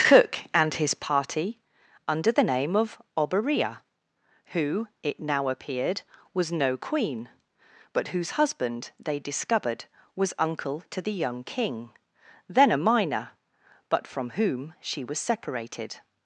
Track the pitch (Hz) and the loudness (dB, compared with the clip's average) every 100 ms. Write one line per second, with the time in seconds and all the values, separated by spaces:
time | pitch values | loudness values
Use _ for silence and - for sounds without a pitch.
0 | - 262 - - - 170 156 - 147 - | 10 8 8 -6 -2 2 2 0 -2 -2
1 | - 143 135 156 185 233 _ _ _ - | 0 0 0 -4 -4 -8 _ _ _ -10
2 | - 156 190 240 196 127 147 202 226 - | -4 0 2 4 2 2 2 0 0 -6
3 | - - 151 190 240 285 110 117 _ _ | -8 -2 0 0 0 -2 -2 -6 _ _
4 | _ _ _ _ _ 175 147 185 226 _ | _ _ _ _ _ -2 0 -2 -6 _
5 | 151 - 151 143 139 127 - 127 139 196 | -6 -4 -2 0 0 -4 -4 -2 -2 -4
6 | - - _ 185 160 165 135 127 - 302 | -10 -20 _ -4 -2 2 2 0 -2 -2
7 | 196 117 117 _ _ _ _ - - 240 | 0 -4 -10 _ _ _ _ -20 -2 -2
8 | - 180 170 - 302 - 123 117 - _ | 0 -4 -2 0 0 2 -2 -2 -10 _
9 | - 147 143 139 - 113 123 113 - _ | -6 -4 -4 -8 0 0 0 -6 -10 _
10 | _ - 190 - 160 160 139 151 - - | _ -2 -2 0 -2 -2 -4 -6 -6 -6
11 | 180 202 135 123 127 - 214 113 117 _ | -4 -2 -2 -4 -6 -4 -2 -4 -10 _
12 | _ _ - - - 180 269 143 185 240 | _ _ -20 -20 0 6 6 6 2 2
13 | 170 117 113 _ _ _ _ _ _ - | 0 -4 -6 _ _ _ _ _ _ -2
14 | - - 120 151 214 127 147 - - - | -2 -6 -6 0 0 0 -8 -12 -10 -8
15 | 123 143 - 151 - 127 117 - 110 - | -6 -6 -2 -2 -2 -6 -6 -10 -10 -12
16 | _ _ | _ _